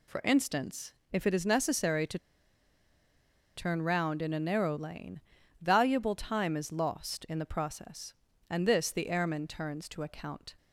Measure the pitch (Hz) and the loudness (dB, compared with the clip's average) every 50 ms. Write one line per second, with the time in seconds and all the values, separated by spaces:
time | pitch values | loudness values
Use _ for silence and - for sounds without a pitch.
0 | _ _ - - - - 262 277 - - - 143 131 - - - - - _ _ | _ _ -8 -2 4 6 6 6 4 2 -2 -2 -2 -4 -8 -10 -12 -12 _ _
1 | _ _ - 190 - 208 185 185 170 208 214 262 - - 277 - - 170 156 156 | _ _ -4 2 2 2 2 2 4 4 4 4 4 2 0 2 2 2 2 2
2 | 156 - - 175 _ _ _ _ _ _ _ _ _ _ _ _ _ _ _ _ | 0 0 -4 -8 _ _ _ _ _ _ _ _ _ _ _ _ _ _ _ _
3 | _ _ _ _ _ _ _ _ _ _ _ - - 175 170 165 160 165 175 175 | _ _ _ _ _ _ _ _ _ _ _ -6 -2 -2 0 0 2 2 2 2
4 | 165 156 151 151 160 160 156 156 156 165 196 220 196 160 147 151 156 156 170 - | 2 0 0 -2 -2 -2 0 0 0 2 2 2 2 2 0 -2 -4 -8 -8 -10
5 | - - 185 156 _ _ - _ - _ _ - 165 170 185 214 247 262 269 262 | -12 -12 -12 -14 _ _ -20 _ -20 _ _ -6 2 4 6 6 6 6 2 2
6 | 214 220 208 - - - 220 214 202 165 156 151 151 - 160 160 165 147 - - | 2 0 -2 -2 -4 -4 -2 0 0 2 0 -2 -4 -4 -2 0 0 0 -2 -4
7 | - - - - - - 160 160 156 - - 170 151 147 - - - - - - | -8 -8 -8 -8 -8 -6 -6 -6 -4 -4 -4 -4 -4 -4 -6 -12 -16 -16 -14 -14
8 | - - - _ _ _ _ _ _ _ 170 175 180 214 233 170 160 - - 175 | -14 -16 -16 _ _ _ _ _ _ _ -2 2 4 6 4 4 4 0 -2 -4
9 | 160 - 175 175 175 165 156 151 151 156 - - 160 151 147 151 - - - 165 | -2 0 0 0 0 0 -2 -4 -4 -6 -6 -6 -6 -6 -6 -8 -10 -10 -8 -8
10 | 151 151 - - - 151 143 - - - - - _ _ | -8 -8 -8 -10 -10 -8 -10 -10 -12 -18 -18 -18 _ _